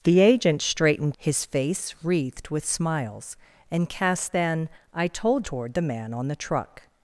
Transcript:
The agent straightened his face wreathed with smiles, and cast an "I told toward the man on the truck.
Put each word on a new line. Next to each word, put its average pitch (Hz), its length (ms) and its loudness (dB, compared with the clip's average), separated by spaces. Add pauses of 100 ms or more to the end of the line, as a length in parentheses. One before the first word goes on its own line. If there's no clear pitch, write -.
The 175 160 6
agent 196 420 6
straightened 147 560 0
his - 280 -2
face 147 580 -4
wreathed 160 460 -2
with 151 160 -4
smiles, 135 680 -4 (360)
and 170 180 0
cast - 460 -2
an 165 340 0 (240)
"I 170 140 -2
told 233 420 0
toward 120 320 -6
the 175 80 0
man 113 320 -2
on 123 160 -4
the 147 80 -4
truck. - 460 -6 (200)